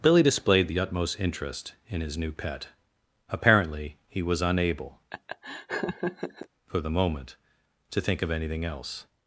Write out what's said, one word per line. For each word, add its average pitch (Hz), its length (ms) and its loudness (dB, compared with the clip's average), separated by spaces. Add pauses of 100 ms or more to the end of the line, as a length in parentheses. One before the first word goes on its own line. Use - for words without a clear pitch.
Billy 165 220 8
displayed 95 480 4
the 85 100 -2
utmost 87 400 -2
interest 80 540 -4 (160)
in 90 100 -4
his 76 180 -6
new 80 140 -4
pet; 76 380 -10 (640)
apparently 78 680 2 (100)
he 92 160 -4
was 85 180 0
unable, 87 600 0 (1600)
for 90 160 -4
the 78 80 -6
moment, 80 460 -2 (560)
to 101 100 -2
think 92 220 -2
of 82 100 -2
anything 80 320 -4
else. 78 440 -10 (200)